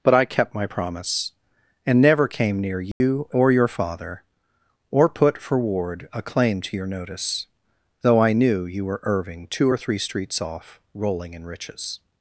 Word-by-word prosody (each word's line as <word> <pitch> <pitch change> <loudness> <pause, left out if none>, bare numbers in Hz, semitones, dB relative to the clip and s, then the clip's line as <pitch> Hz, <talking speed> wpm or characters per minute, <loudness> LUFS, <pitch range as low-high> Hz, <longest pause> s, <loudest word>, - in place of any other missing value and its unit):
But 130 - +6
I 130 +1 +6
kept - - -1
my 105 -1 -2
promise, 90 -2 -3 0.5
and 125 -2 +5
never 150 +1 +7
came 105 -6 -1
near 95 -1 -3
you 130 +9 -1
or 130 +1 +6
your 125 -1 +5
father, 85 -7 -7 0.7
or 150 +5 +5
put 145 -1 +3
for 130 -2 -1
ward 90 -6 -4
a - - -6
claim 110 -7 0
to 105 - -6
your 95 -1 -5
notice, 95 0 -4 0.5
though 115 -2 +6
I 115 -1 +5
knew 110 -5 +3
you 95 +2 -6
were 95 +1 -5
Irving 85 -4 -3
two 135 -2 +2
or 130 0 +3
three 115 -4 -3
streets 95 -1 -3
off, - - -10
rolling 95 -5 -4
in 85 0 -14
riches." 85 - -9
105 Hz, 175 wpm, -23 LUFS, 90-125 Hz, 0.7 s, never